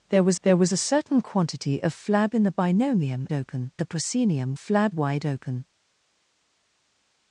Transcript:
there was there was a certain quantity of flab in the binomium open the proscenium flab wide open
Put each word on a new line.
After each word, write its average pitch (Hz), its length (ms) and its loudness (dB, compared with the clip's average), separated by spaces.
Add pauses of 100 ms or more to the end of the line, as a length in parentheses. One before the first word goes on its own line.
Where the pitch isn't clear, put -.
there 196 140 4
was 185 200 2
there 185 140 4
was 180 160 4
a 190 40 0
certain 269 460 0
quantity 147 600 -2
of - 120 -2
flab 208 400 0
in 220 80 2
the 202 100 2
binomium 180 800 0
open 131 460 -6
the 165 80 -4
proscenium 156 720 -2
flab 208 400 0
wide 143 320 -2
open 131 400 -6 (1700)